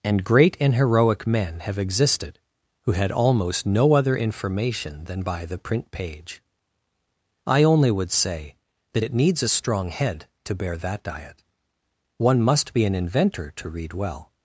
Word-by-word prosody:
And 105 -2 0
great 140 - +6
and 140 -3 +3
heroic 115 -4 +3
men 100 -8 -1
have 100 +2 -6
existed, 100 +8 0 0.4
who - - 0
had 95 +2 -1
almost 115 -8 +1
no 115 +10 +4
other 135 -2 +3
information 105 - -4
than 95 +1 -7
by 90 -2 -6
the 90 +2 -8
print 115 +5 -6
page. 85 -2 -11 1.0
I 135 +3 +4
only 155 -5 +5
would 95 -4 -3
say, 80 -7 -1 0.4
that 110 - 0
it 110 - -4
needs 145 +5 +2
a 120 - 0
strong 100 -6 0
head - - -4 0.2
to 105 - -5
bear 90 -2 -6
that 90 +5 -7
diet. - - -12 0.8
One 125 +1 +3
must 145 +6 +2
be 115 -3 +2
an 100 -2 0
inventor 90 - -1
to - - -10
read 80 0 -10
well. 90 -6 -8
105 Hz, 165 wpm, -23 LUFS, 90-125 Hz, 1.0 s, great